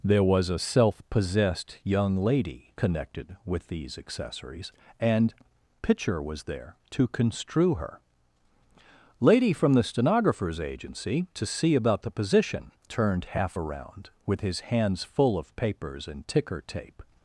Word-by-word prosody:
There 100 0 +5
was 95 -1 +4
a 90 - -1
self 110 - +3
possessed 100 -4 0
young 100 -1 +1
lady 95 - -1
connected 85 +2 -4
with 90 -1 -5
these 75 -8 -9
accessories; - - -10 0.3
and 115 0 +3 0.5
Pitcher - - +1
was 75 +1 -8
there - - -10
to 130 - +2
construe 150 - +1
her. - - -10 1.2
"Lady 235 -3 +7
from 155 -2 +3
the 120 -2 +6
Stenographer's 120 - +1
Agency 120 - -5
to - - -4
see 160 -2 +2
about 115 -6 +3
the - - -6
position," 105 -3 +1
turned 100 -6 -1
half 95 -1 -3
around, 75 -5 -9 0.2
with 100 0 -1
his 90 -4 -2
hands 105 -6 +1
full 130 -9 +2
of - - -10
papers 70 +2 -5
and 70 -4 -13
ticker - - -1
tape. - - -12
100 Hz, 140 wpm, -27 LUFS, 90-120 Hz, 1.2 s, Lady